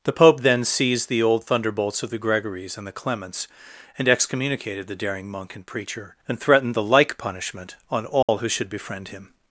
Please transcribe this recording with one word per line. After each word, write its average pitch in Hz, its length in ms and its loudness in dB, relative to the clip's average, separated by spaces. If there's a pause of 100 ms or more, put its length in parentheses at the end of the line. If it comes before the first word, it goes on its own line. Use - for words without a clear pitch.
The 143 100 -2
Pope 165 280 8
then 123 240 4
seized 123 440 0
the 117 120 0
old 113 240 2
thunderbolts 107 560 -2
of 117 80 -8
the 117 80 -8
Gregories 104 580 -4
and 101 120 -12
the 95 40 -10
Clements, 101 560 -8 (520)
and 131 100 2
excommunicated 123 800 0
the 101 80 -8
daring 98 340 -6
monk 95 260 -12
and 98 100 -18
preacher, 104 500 -12 (120)
and 123 120 -4
threatened 131 340 4
the 113 100 2
like 131 360 4
punishment 92 560 -10 (160)
on 113 160 -4
all 123 320 2
who 117 100 -2
should 107 200 -4
befriend 98 400 -10
him. 98 220 -16 (180)